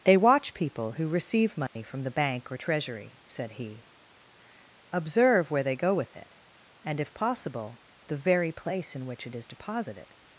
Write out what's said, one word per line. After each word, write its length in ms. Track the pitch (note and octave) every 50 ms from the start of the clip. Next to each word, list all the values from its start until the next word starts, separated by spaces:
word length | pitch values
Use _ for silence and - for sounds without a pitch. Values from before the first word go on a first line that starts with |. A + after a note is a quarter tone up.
| _
"They 140 | F#3 F#3+
watch 380 | F#3+ G3+ A#3 C4 C#4+ - - -
people 380 | - F3 C#3 - - A2+ A2 A#2
who 140 | D#3 D#3+
receive 500 | D#3 D#3+ F3+ - - - A3 A3+ G#3+ -
money 260 | D#3+ C#3 B2+ - A#2 A2
from 200 | - - C3+ C3
the 80 | C3
bank 400 | A#2 D3+ D3 C#3 B2+ B2 - -
or 60 | C3
treasury," 640 | B2+ - - D#3+ D3+ C#3 - A#2+ G#2+ G#2 A2+ - - -
said 260 | - - - B2 A2
he, 320 | - - B2 G#2+ G#2+ A2+ - - - - - _ - - - - _ - - - - - - - - - _ -
"observe 580 | - F3+ D#3+ D#3 - A#3 B3 C4 A#3+ F#3+ D#3+ -
where 140 | D3+ C#3 C3
they 120 | C3+ C3
go 200 | B2+ - F#3 G3+
with 200 | F3 A#2+ - -
it, 200 | E2+ - - - - - - _ - - - - - -
and, 160 | D#3+ D3+ D3
if 160 | D3 - -
possible, 640 | - G#3 A#3 B3+ - - D3 B2 A#2+ G#2+ G#2+ A#2+ - _ - _ _ -
the 120 | - D3+
very 340 | C#3 C3+ F#3 F3+ F3+ F3 D#3+
place 440 | D#3 - - E3+ F#3 F#3+ E3+ - -
in 120 | C3+ C3
which 200 | B2+ B2 - -
it 100 | B2 B2
is 120 | A#2 A2+
deposited. 680 | - - - - - G#3+ A#3+ A3+ C3 G#2 F#2 - - - - - - -